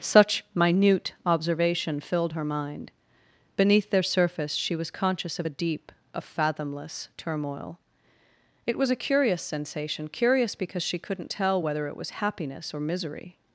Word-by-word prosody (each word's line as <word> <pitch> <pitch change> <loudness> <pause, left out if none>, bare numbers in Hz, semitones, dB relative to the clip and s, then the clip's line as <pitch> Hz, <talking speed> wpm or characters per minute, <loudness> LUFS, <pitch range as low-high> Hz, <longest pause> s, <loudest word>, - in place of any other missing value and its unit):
Such 210 -1 +7
minute 185 +2 +5
observation 170 -1 +2
filled 170 +2 -1
her 160 -1 -3
mind; 150 -1 -4 0.7
beneath 205 +1 +5
their 190 -2 +5
surface 175 -5 +1
she 170 +4 0
was 165 0 -4
conscious 185 -2 -2
of 170 - -2
a 160 - -2
deep, 160 +1 -4 0.2
a - - -3
fathomless, 150 -1 -3
turmoil. 150 +1 -6 0.8
It 235 - -1
was 270 -1 +2
a 255 - +3
curious 250 - +2
sensation, 150 0 -5
curious 240 - +2
because 180 -2 -4
she 175 - -1
couldn't 185 0 -7
tell 190 -2 +1
whether 150 -1 -2
it - - -8
was - - -7
happiness 165 -9 -4
or 150 - -5
misery. 170 +1 -5
170 Hz, 150 wpm, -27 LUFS, 150-190 Hz, 0.8 s, Such